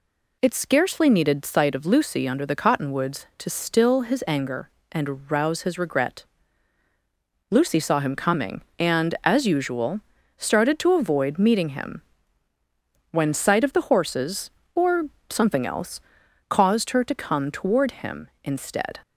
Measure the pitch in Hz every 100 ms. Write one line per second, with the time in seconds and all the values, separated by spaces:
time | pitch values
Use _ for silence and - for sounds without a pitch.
0 | _ _ _ _ 262 - - 277 370 -
1 | 311 196 147 143 - 160 147 135 156 269
2 | - 135 131 135 143 147 214 254 143 135
3 | 135 139 - - - - - 226 240 262
4 | 233 262 - 147 135 131 - _ _ 160
5 | 143 135 139 147 156 165 185 170 175 139
6 | 123 - _ _ _ _ _ _ _ _
7 | _ _ _ _ _ 226 349 160 - 147
8 | 135 139 - 170 98 - _ _ 170 165
9 | 165 - - 247 247 143 131 120 117 208
10 | _ _ _ _ - 214 233 311 339 359
11 | 208 143 135 151 214 214 160 135 - -
12 | _ _ _ _ _ _ _ _ _ _
13 | _ 165 151 151 - 202 - 370 - 220
14 | 156 131 139 196 - _ _ - 359 349
15 | 302 _ _ - 233 135 110 73 - -
16 | _ _ _ _ _ - 190 226 - 254
17 | 247 285 - 147 139 - 185 240 269 -
18 | - 73 143 _ - 135 - - - -
19 | _